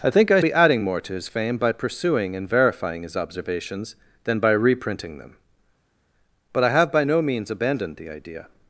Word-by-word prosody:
I - - +3
think 210 +1 +5
I 190 -1 +7
be 165 -3 +2
adding 155 -8 +5
more 95 -3 -3
to 95 - -11
his 90 -3 -7
fame 115 +2 -3
by 115 -1 +1
pursuing 120 - -3
and 95 0 -9
verifying 120 -9 +1
his 85 - -11
observations 100 +5 -7 0.3
than 115 -1 -1
by 110 0 +4
reprinting 105 - 0
them. - - -20 1.2
But 130 - 0
I 125 - +5
have 165 +5 +3
by 155 -2 +3
no 160 +3 +2
means 120 -7 -4
abandoned 115 - -3
the 80 0 -14
idea. 80 +2 -14
115 Hz, 195 wpm, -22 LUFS, 95-140 Hz, 1.2 s, I